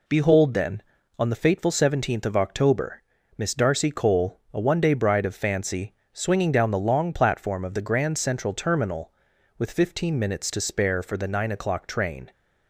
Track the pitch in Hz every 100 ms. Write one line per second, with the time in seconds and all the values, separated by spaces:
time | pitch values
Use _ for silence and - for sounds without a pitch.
0 | _ 151 151 160 151 104 82 104 _ _
1 | _ - 117 117 160 185 175 - 143 143
2 | 127 117 110 101 95 - 139 131 64 -
3 | _ _ _ - 104 - 135 143 156 -
4 | 113 90 90 - _ 107 117 165 160 135
5 | 110 104 98 - 104 98 - 92 101 _
6 | _ - - 185 175 127 113 98 104 135
7 | 170 - 117 - 104 95 92 98 104 117
8 | 151 156 - 127 107 95 165 165 104 82
9 | - _ _ _ _ _ 120 - 175 -
10 | 170 147 101 95 - 104 - - 98 92
11 | - 98 98 101 110 101 104 90 - -
12 | 92 69 64 _ _ _